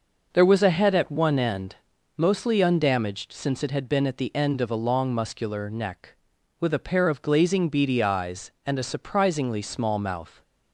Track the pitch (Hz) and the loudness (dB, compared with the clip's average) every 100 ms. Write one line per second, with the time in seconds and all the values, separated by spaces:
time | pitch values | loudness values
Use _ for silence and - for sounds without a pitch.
0 | _ _ _ - 185 196 196 165 208 185 | _ _ _ 4 6 6 4 4 2 2
1 | - 143 160 139 120 98 95 - _ _ | 0 0 2 2 0 -2 -8 -12 _ _
2 | _ - 165 202 240 214 175 170 151 127 | _ -2 0 0 0 2 4 4 2 2
3 | 107 98 - - 143 131 135 143 127 143 | -2 -6 -14 -6 -4 -2 -2 -4 -2 0
4 | 139 - 131 139 147 131 113 113 117 127 | 0 -2 -4 -2 -2 0 -2 -2 0 0
5 | 131 117 110 - 110 104 104 110 104 90 | 0 -2 -4 -6 -6 -6 -6 -6 -8 -8
6 | - _ _ _ _ _ 170 151 - 185 | -20 _ _ _ _ _ -2 -2 -2 0
7 | 180 147 151 151 175 190 170 143 135 123 | 0 -2 0 2 2 2 0 0 0 2
8 | 104 95 90 92 - _ - 139 123 143 | 0 0 -4 -10 -16 _ -6 -4 -4 -8
9 | - 202 196 151 127 107 - - 113 104 | -2 0 2 0 -2 -4 -6 -4 -2 -2
10 | 98 90 80 - _ _ _ | -4 -6 -10 -20 _ _ _